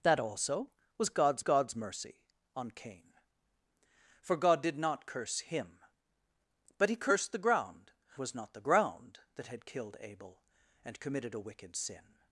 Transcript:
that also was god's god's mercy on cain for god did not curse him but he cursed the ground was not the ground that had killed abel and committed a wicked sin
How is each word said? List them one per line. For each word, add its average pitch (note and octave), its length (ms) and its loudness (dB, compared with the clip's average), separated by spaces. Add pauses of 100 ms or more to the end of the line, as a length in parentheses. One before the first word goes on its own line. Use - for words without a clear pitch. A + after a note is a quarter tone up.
that D#3 160 6
also C3+ 520 -2 (260)
was - 120 0
god's C#3+ 360 4
god's C#3 380 2
mercy - 480 -10 (320)
on A#2+ 160 -8
cain F#2 400 -18 (1080)
for F3+ 140 0
god D#3+ 260 6
did D3+ 160 0
not D#3 280 -2
curse - 340 -6
him F#2+ 400 -6 (1000)
but G3+ 120 4
he A3+ 60 0
cursed - 360 0
the A3+ 60 -6
ground F3+ 540 0 (280)
was C3 160 -6
not A2 200 -12
the G#2 120 -10
ground C#3+ 540 2 (160)
that B2 120 -10
had A#2+ 180 -14
killed A2 340 -10
abel G2 420 -16 (420)
and - 160 -14
committed B2 360 -6
a G#2+ 40 -4
wicked G2 360 -14
sin - 400 -10 (160)